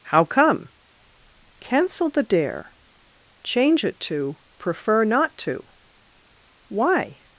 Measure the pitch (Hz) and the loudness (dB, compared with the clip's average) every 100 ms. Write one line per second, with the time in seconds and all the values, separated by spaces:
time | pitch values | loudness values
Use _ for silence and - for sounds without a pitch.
0 | - 156 170 262 302 196 - _ _ _ | 2 2 4 2 2 2 -6 _ _ _
1 | _ _ _ _ _ _ - 262 370 - | _ _ _ _ _ _ -2 0 0 -2
2 | 330 294 233 180 139 73 - _ _ _ | -2 -2 0 0 0 -6 -12 _ _ _
3 | _ _ _ _ - 240 277 320 175 - | _ _ _ _ -6 0 2 2 0 -6
4 | - 151 139 151 _ _ 180 165 - 220 | -8 -4 -6 -8 _ _ -8 -4 0 2
5 | 220 247 311 - - 127 - _ _ _ | 2 0 -2 -4 -8 -8 -10 _ _ _
6 | _ _ _ _ _ _ _ 202 277 349 | _ _ _ _ _ _ _ -2 0 0
7 | 113 143 _ | -2 -12 _